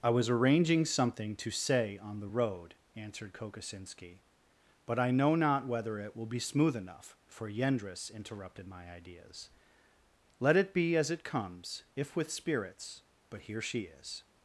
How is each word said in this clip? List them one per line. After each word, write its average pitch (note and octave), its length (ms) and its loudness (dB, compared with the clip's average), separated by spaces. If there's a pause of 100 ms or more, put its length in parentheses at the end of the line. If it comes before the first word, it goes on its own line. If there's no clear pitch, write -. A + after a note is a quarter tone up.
"I A#2+ 60 4
was A#2 200 4
arranging D#3 560 6
something A#2 500 0
to - 160 -8
say A2 480 0
on G#2 200 -8
the G#2 80 -8
road," G2 480 -2 (220)
answered G#2 380 -12
Kokosinski, G2 840 -12 (680)
"but A#2 120 0
I B2 140 4
know C#3+ 240 6
not C#3 320 4
whether A2 320 -2
it G#2 160 -10
will A2+ 100 -6
be A#2 140 -4
smooth D3 360 4
enough, F#2 500 -12
for - 240 -10
Yendrus A2 600 0
interrupted G2 600 -12
my F2+ 240 -12
ideas." F2 580 -16 (880)
"Let D3+ 200 6
it G3 160 2
be E3+ 220 4
as D3+ 140 4
it E3 140 -2
comes, F2+ 600 -6 (120)
if C#3+ 180 -6
with D#3+ 160 -2
spirits. - 760 -4 (260)
But G2+ 120 -12
here A2 200 -6
she A#2 200 -2
is!" D#2 420 -12 (200)